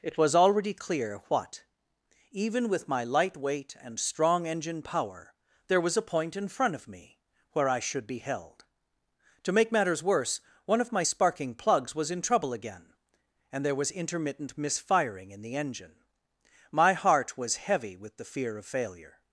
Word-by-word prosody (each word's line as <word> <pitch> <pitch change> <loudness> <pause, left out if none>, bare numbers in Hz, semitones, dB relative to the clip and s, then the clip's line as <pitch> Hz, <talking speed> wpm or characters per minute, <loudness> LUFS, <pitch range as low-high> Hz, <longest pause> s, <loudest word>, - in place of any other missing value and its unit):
It 160 - -7
was 155 -1 +5
already 200 +4 +6
clear 115 - -4
what - - -2 0.7
even 225 +4 -1
with 185 -4 -1
my 130 -4 -1
light 170 +10 +2
weight 140 0 -5
and 115 -3 -9
strong 165 +2 +2
engine 160 0 -5
power 140 - -5 0.3
there 185 -1 +4
was 175 +2 +1
a - - +5
point 165 -3 -3
in 200 0 -4
front 255 +4 +1
of - - -11
me 90 -5 -19 0.3
where 145 -3 +2
I 130 -1 +2
should 120 0 -4
be 125 -2 -7
held. 115 - -8 0.8
To - - -1
make 225 +3 +4
matters 180 -8 +3
worse, 195 +4 +2 0.3
one 220 +4 +3
of 240 -1 -2
my 185 -3 +2
sparking 160 -6 +2
plugs 125 +3 +2
was 155 +1 -2
in 180 0 -4
trouble 200 - +2
again 105 -8 -10 0.6
and 135 +2 -5
there 140 -1 +2
was 140 +1 0
intermittent 155 -6 -5
misfiring 145 - 0
in 100 +1 -16
the 115 +5 -8
engine. 140 -6 -6 0.7
My - - +7
heart - - +3
was 120 - -2
heavy 110 - -1
with 110 +2 -17
the - - -11
fear 120 -6 -5
of 105 -2 -13
failure. 100 -11 -6
150 Hz, 175 wpm, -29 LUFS, 120-180 Hz, 0.8 s, My